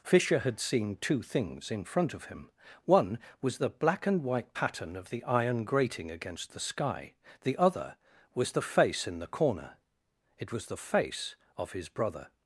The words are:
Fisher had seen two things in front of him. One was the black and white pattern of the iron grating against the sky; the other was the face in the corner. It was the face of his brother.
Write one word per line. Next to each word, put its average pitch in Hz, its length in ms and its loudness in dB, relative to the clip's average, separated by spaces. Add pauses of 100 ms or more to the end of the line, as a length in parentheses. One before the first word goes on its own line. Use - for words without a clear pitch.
Fisher 180 360 6
had 117 220 -2
seen 104 380 0
two 131 240 0
things 98 480 -4
in 104 140 -4
front - 300 0
of 92 120 -12
him. 92 240 -14 (360)
One 120 340 4 (220)
was 127 160 0
the 127 120 0
black 160 360 0
and 190 180 2
white 123 320 -2
pattern 90 440 -4
of 92 120 -12
the 117 140 -6
iron 120 420 2
grating 113 460 0
against 85 420 -10
the - 60 -14
sky; - 560 -6 (260)
the 131 160 0
other 180 400 2 (380)
was 123 180 0
the 147 80 2
face - 460 4
in 87 140 -6
the 85 120 -8
corner. 92 460 0 (580)
It - 160 -8
was 117 140 -6
the 95 100 -8
face - 580 0 (220)
of - 160 -6
his 90 160 -8
brother. 85 400 -4 (160)